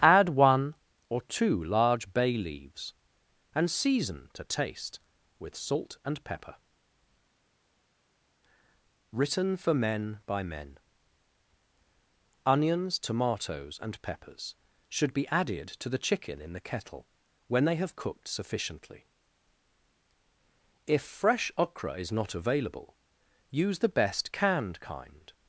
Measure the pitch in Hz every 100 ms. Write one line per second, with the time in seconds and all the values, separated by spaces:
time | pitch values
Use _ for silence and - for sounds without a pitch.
0 | 156 190 180 135 139 131 139 - _ _
1 | _ 120 - - 226 104 80 107 120 120
2 | 98 120 127 120 87 71 69 - - _
3 | _ _ _ _ _ 151 170 - 277 262
4 | 120 73 64 - - - 123 - - -
5 | _ _ _ _ 78 - - 143 - -
6 | 139 151 - 87 - - _ _ _ _
7 | _ _ _ _ _ _ _ _ _ _
8 | _ _ _ _ _ _ _ _ _ _
9 | _ 110 143 - 190 185 - 147 110 107
10 | 107 104 - 101 92 76 71 67 _ _
11 | _ _ _ _ _ _ _ _ _ _
12 | _ _ _ _ 131 139 156 170 185 -
13 | - 113 123 107 - 76 69 - 110 -
14 | - - - - - - _ _ _ -
15 | 143 139 - 165 156 85 71 - 120 127
16 | - 196 - 71 78 87 - 107 - 65
17 | - _ _ _ _ 123 151 165 180 -
18 | - - - - 101 98 - 78 - 92
19 | _ _ _ _ _ _ _ _ _ _
20 | _ _ _ _ _ _ _ _ - 151
21 | - - 202 240 - - 170 - 80 78
22 | 87 110 107 87 95 143 110 - - _
23 | _ _ _ _ _ 135 196 190 220 -
24 | 101 - - - 196 175 101 85 - 71
25 | 65 73 - _